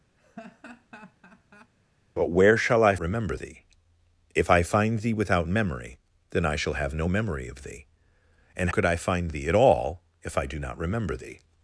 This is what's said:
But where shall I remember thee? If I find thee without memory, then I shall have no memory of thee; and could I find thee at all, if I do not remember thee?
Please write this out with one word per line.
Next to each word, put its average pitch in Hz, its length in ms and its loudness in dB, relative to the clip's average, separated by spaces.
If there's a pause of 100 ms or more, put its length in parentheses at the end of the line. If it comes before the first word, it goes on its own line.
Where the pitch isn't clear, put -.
(2250)
But 85 140 0
where 98 260 6
shall 117 260 2
I 101 140 6
remember 104 380 -4
thee? - 320 -14 (680)
If 85 140 0
I 87 140 6
find 107 380 0
thee 113 120 -2
without 95 340 0
memory, 80 520 -4 (320)
then 87 160 0
I 76 100 0
shall 76 160 -4
have 73 220 -4
no 80 160 -2
memory 90 400 -4
of 65 160 -18
thee; - 240 -18 (680)
and 90 140 -2
could 90 180 0
I 85 120 2
find 87 340 -2
thee 73 160 -6
at 85 80 2
all, 90 460 4 (200)
if - 160 -6
I 71 80 -2
do 76 140 -8
not 65 180 -8
remember 85 380 -4
thee? 64 240 -16 (240)